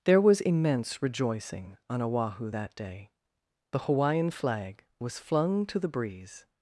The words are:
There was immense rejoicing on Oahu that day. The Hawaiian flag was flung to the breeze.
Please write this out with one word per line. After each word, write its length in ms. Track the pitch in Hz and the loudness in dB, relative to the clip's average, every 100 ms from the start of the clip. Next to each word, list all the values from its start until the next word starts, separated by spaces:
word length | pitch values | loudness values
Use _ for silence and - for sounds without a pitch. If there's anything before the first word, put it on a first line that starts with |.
There 180 | - 190 | 6 6
was 200 | 208 202 | 8 6
immense 600 | - 165 160 127 113 - | 4 4 4 2 -2 -4
rejoicing 720 | 135 120 123 110 - 95 92 98 _ | -4 0 -2 -2 -8 -12 -12 -16 _
on 100 | 123 | -4
Oahu 500 | 117 120 110 98 110 | 0 0 -2 -4 -6
that 260 | 107 104 - | -6 -8 -8
day. 340 | 101 92 101 _ _ _ _ _ _ | -10 -10 -18 _ _ _ _ _ _
The 180 | 135 - | -4 0
Hawaiian 400 | 139 143 160 170 | 2 2 2 0
flag 540 | - 135 110 95 101 _ _ | -2 -2 -2 -6 -14 _ _
was 180 | 120 - | -10 -10
flung 480 | - 156 170 202 208 | 0 0 2 0 -2
to 120 | 202 | -4
the 80 | 175 | -4
breeze. 580 | 131 113 92 92 - _ _ | -4 -6 -8 -16 -20 _ _